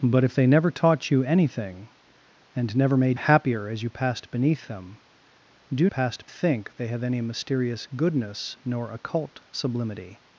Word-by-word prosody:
But 130 +1 +5
if 130 -1 +2
they 130 -1 +4
never 160 +6 +6
taught 165 -5 +2
you 130 -2 +5
anything, 120 - 0 0.7
and 120 -3 -3
never 135 +1 +4
made 130 -1 +3
happier 125 -5 +3
as 110 +1 -6
you 120 - -3
passed 125 +1 -4
beneath 135 +4 0
them, 95 -2 -13 0.8
do 165 +9 +4
passed 130 - -1
think 140 - -2
they 120 - -5
have 120 +1 -5
any 125 -1 -1
mysterious 120 0 -3
goodness 130 -7 -2
nor 120 -2 -4
occult 150 +7 -6
sublimity. 120 -5 -5
125 Hz, 155 wpm, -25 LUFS, 115-135 Hz, 0.8 s, never